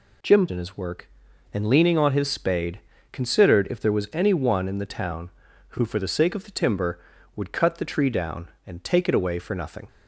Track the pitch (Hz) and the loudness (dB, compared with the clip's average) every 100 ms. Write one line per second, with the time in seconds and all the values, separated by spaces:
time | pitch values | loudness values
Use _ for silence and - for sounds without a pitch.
0 | _ _ - 202 185 90 90 - 90 87 | _ _ 4 4 6 -2 -6 -6 -6 -8
1 | - - - - _ 104 107 139 170 165 | -14 -20 -20 -20 _ -4 2 4 4 4
2 | 147 139 143 - 95 87 85 82 _ _ | 2 2 -2 -4 -2 -2 -2 -8 _ _
3 | _ - 127 - 190 107 98 117 110 104 | _ -8 -4 4 6 6 4 0 0 0
4 | 101 156 202 175 127 95 92 98 101 - | -2 -2 0 2 2 0 0 -4 -6 -6
5 | 92 82 87 _ _ - _ - 117 104 | -6 -6 -10 _ _ -20 _ -6 -4 -2
6 | 95 - 165 190 - - 143 98 87 - | -4 0 0 -2 -10 -4 -2 0 -2 -4
7 | - - _ - 101 - 170 165 180 - | -16 -20 _ -10 -8 0 0 0 -6 -2
8 | 139 107 82 80 90 _ - 87 - 180 | -2 -2 -4 -8 -12 _ -14 -14 0 0
9 | 180 123 90 87 - 92 76 - - _ | 2 0 0 -4 -6 -8 -6 -12 -18 _